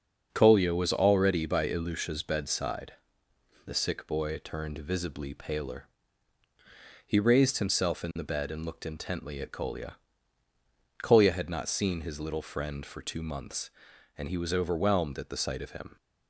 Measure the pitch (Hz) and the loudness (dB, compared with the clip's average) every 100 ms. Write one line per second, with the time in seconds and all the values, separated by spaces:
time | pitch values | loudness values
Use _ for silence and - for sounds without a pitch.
0 | _ _ _ - 110 107 90 87 90 - | _ _ _ 6 8 10 6 2 0 4
1 | 98 101 98 90 80 85 78 87 85 85 | 4 6 4 2 0 0 0 -2 -2 -4
2 | - 78 - 78 73 - 64 - 69 - | -4 -6 -2 -4 -2 -4 -4 -6 -10 -18
3 | _ _ _ _ _ _ - - - 82 | _ _ _ _ _ _ -8 -4 -4 -4
4 | - 78 76 78 - 80 78 71 73 90 | -4 -2 -2 -6 -6 -6 -6 -6 -4 -2
5 | 82 73 69 67 - 76 69 65 - _ | -2 -6 -8 -8 -4 -4 -4 -8 -14 _
6 | _ _ _ _ _ _ - - - - | _ _ _ _ _ _ -20 -20 -20 -20
7 | _ 101 107 127 131 - 101 - 90 82 | _ 2 6 6 4 2 -2 2 0 0
8 | 85 80 76 73 73 78 82 - 82 78 | -4 -6 -4 -2 -2 -4 -6 -6 -8 -8
9 | - 87 69 71 69 - 65 58 57 - | -6 -6 -6 -8 -8 -6 -6 -6 -10 -14
10 | _ _ _ _ _ _ _ _ _ _ | _ _ _ _ _ _ _ _ _ _
11 | - 117 98 85 78 82 - - 98 87 | 6 8 8 2 -4 -4 -4 -2 -2 -2
12 | 80 73 76 78 - 76 73 71 69 - | -6 -6 -4 -4 -4 -6 -4 -6 -8 -10
13 | - - 80 71 60 - - _ - - | -8 -6 -4 -6 -6 -10 -10 _ -20 -20
14 | _ - 76 87 85 90 87 82 101 98 | _ -8 -4 -2 0 0 0 2 4 2
15 | 78 71 71 73 - 67 - - - - | 0 -4 -8 -6 -4 -4 -8 -10 -14 -16
16 | _ _ | _ _